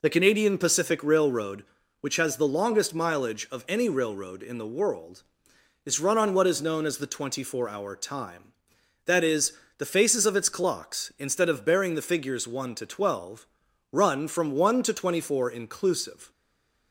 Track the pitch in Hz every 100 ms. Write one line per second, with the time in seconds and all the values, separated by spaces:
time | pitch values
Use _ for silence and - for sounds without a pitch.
0 | 156 170 190 214 214 196 170 - 165 165
1 | 147 156 147 120 101 101 - _ _ _
2 | 143 - 160 143 147 143 226 214 - 165
3 | 170 151 123 110 - 127 139 208 240 135
4 | 117 98 92 95 107 120 110 131 208 92
5 | 82 90 _ _ _ _ _ _ - 147
6 | 180 226 214 190 185 143 156 160 156 135
7 | 139 - 139 135 127 127 117 104 101 95
8 | - 139 101 87 - _ _ _ _ _
9 | - 180 165 156 139 - _ _ 143 190
10 | 220 240 208 196 - - 180 95 - -
11 | - - 139 - 175 139 120 185 185 160
12 | - 175 135 123 117 123 127 113 107 -
13 | 196 117 87 113 _ _ _ _ _ 139
14 | 196 139 156 - 156 139 196 254 226 -
15 | 185 170 - 139 120 117 110 - 190 170
16 | - - - _ _ _ _ _ _